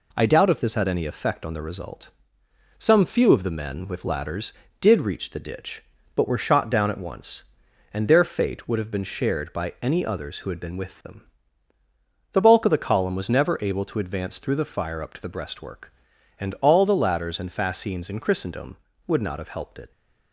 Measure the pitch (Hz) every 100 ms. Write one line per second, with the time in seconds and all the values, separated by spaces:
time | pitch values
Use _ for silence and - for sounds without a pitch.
0 | _ - 113 156 190 170 113 - 95 87
1 | 78 - 117 - 80 78 80 90 - -
2 | - _ _ _ _ _ _ _ - 220
3 | 180 - 247 123 90 80 71 71 90 90
4 | - 76 73 87 - - _ _ 196 220
5 | 110 85 - - 73 - - - _ _
6 | _ - 123 123 - 143 - 110 104 101
7 | 87 57 - - - _ _ _ _ 107
8 | 110 160 175 - 156 117 - 113 110 104
9 | 95 - 117 80 78 87 87 - 123 170
10 | - 92 73 - 95 90 85 90 92 -
11 | - - _ _ _ _ _ _ _ _
12 | _ _ _ 196 214 226 214 156 - 101
13 | 92 92 95 127 147 - 101 95 98 110
14 | 95 98 98 - - 139 143 - 82 80
15 | 78 - 90 90 80 - - - - _
16 | _ _ _ _ 98 - 143 175 196 190
17 | 104 85 85 82 90 - 95 90 107 92
18 | 87 104 - 190 92 76 67 - _ _
19 | - 156 101 71 80 82 76 - - _
20 | _ _ _